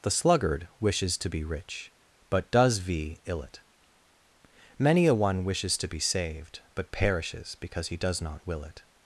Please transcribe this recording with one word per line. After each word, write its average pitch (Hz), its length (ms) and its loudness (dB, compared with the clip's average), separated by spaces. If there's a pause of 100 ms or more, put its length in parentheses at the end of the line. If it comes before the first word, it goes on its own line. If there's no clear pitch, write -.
The 104 80 -2
sluggard 87 560 2 (120)
wishes 98 380 0
to - 120 -4
be 80 140 -4
rich, - 480 -8 (380)
but 95 200 0
does 120 300 6
v, 80 460 -4
ill 85 180 -6
it. - 180 -18 (1160)
Many 170 260 6
a 151 80 8
one 98 300 2
wishes 92 340 -2
to - 100 -4
be 82 120 -8
saved, 80 640 -4 (120)
but 90 180 -6
perishes - 680 -2
because 85 300 -8
he 85 80 -8
does 92 240 -2
not 76 260 -8
will 80 160 -6
it. 76 180 -18 (240)